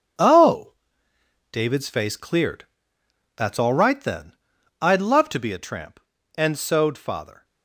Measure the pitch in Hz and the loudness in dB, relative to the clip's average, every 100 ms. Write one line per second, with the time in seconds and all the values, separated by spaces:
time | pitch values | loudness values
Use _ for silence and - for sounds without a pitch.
0 | _ - 196 330 311 - - _ _ _ | _ 0 6 8 6 2 -10 _ _ _
1 | _ _ _ _ _ 117 117 139 131 123 | _ _ _ _ _ -4 -2 -2 -4 -4
2 | 104 - - 170 131 - - _ _ _ | -4 -8 -4 -2 -2 -6 -20 _ _ _
3 | _ _ _ - 107 - 117 135 226 277 | _ _ _ -6 -4 -2 0 2 0 0
4 | - 82 78 _ _ _ _ _ 165 190 | -6 -8 -14 _ _ _ _ _ 0 0
5 | 202 277 302 - 110 92 - 85 76 _ | 2 0 0 -6 -6 -8 -10 -12 -12 _
6 | _ _ _ - 156 151 - 160 156 135 | _ _ _ -4 -4 -4 -2 0 0 -4
7 | - 87 76 - _ _ | -10 -10 -12 -20 _ _